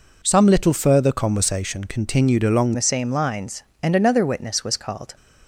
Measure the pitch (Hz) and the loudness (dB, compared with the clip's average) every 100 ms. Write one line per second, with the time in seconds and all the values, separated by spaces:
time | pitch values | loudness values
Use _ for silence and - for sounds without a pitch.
0 | _ _ - 185 208 190 170 151 143 139 | _ _ 0 4 6 6 2 2 4 4
1 | 131 - 110 104 - 95 95 98 98 - | 2 0 -2 -2 -2 -4 -6 -10 -8 -6
2 | 104 135 131 120 107 113 123 117 - 131 | -2 0 2 2 2 2 0 0 -2 -4
3 | 123 139 147 107 95 - _ _ 165 185 | -4 -4 -4 -6 -10 -14 _ _ 0 2
4 | 220 247 160 123 113 - 110 - - 101 | 2 2 0 -4 -6 -8 -6 -8 -8 -10
5 | - - _ _ | -12 -20 _ _